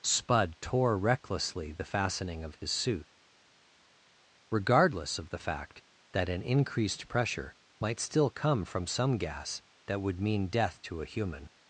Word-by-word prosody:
Spud 105 -9 +4
tore 125 -4 +3
recklessly 100 -7 0
the 75 - -7
fastening 95 -4 -2
of 80 -1 -10
his - - -4
suit, - - +1 1.5
regardless 110 -3 +5
of - - -10
the - - -6
fact - - -6 0.3
that 90 -2 +1
an 90 +2 -3
increased 125 -6 +1
pressure 120 -2 -1 0.2
might 110 +2 -2
still 140 +5 +3
come 145 - +1
from 90 0 -4
some 125 +8 +2
gas 75 -7 -5 0.2
that 100 0 -2
would 95 -1 -2
mean 105 -2 +1
death 110 0 +1
to - - -7
a - - -5
human. 90 -9 -6
100 Hz, 150 wpm, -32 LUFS, 90-120 Hz, 1.5 s, regardless